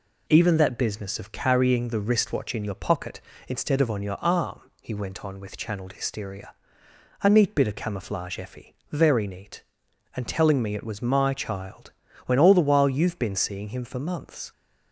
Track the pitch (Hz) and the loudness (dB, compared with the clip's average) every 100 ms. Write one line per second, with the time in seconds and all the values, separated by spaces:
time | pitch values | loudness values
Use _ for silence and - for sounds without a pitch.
0 | _ _ _ 156 175 160 139 123 117 104 | _ _ _ 6 6 4 2 2 -2 -2
1 | 104 - 98 - 131 127 127 120 120 110 | -8 -8 -10 -4 0 2 4 2 0 -2
2 | 104 120 - 117 - 113 104 95 - - | 0 -2 -2 -6 -4 -6 -6 -6 -2 -2
3 | - - - - - 127 - 135 120 101 | -2 -14 -20 -20 -8 -8 -2 0 0 0
4 | 101 98 170 180 110 - _ _ - 104 | -4 -2 0 0 -2 -8 _ _ -8 -6
5 | 98 92 101 98 98 - - 101 92 - | -6 -6 -10 -10 -12 -10 -8 -8 -8 -10
6 | - - 98 98 - _ _ _ _ _ | -8 -6 -8 -10 -14 _ _ _ _ _
7 | _ _ 202 208 208 - 110 - 113 98 | _ _ 6 6 6 4 0 0 -6 -6
8 | - 95 90 - 92 - - _ _ 147 | -6 -6 -6 -10 -10 -16 -20 _ _ 2
9 | 160 123 101 92 98 - _ _ _ _ | 4 4 0 -8 -14 -20 _ _ _ _
10 | _ - 123 - 160 139 110 104 113 104 | _ -8 -6 2 4 4 0 -4 -6 -6
11 | 123 139 135 135 - 98 95 - - _ | -2 0 0 -2 -6 -6 -8 -14 -20 _
12 | _ - - 127 175 185 143 143 139 131 | _ -16 0 6 8 6 4 4 4 2
13 | 175 - 110 98 - 98 104 123 123 127 | 0 0 -4 -2 -4 -6 -6 -6 -6 -6
14 | 151 175 120 - - _ _ _ _ | -6 -6 -10 -16 -16 _ _ _ _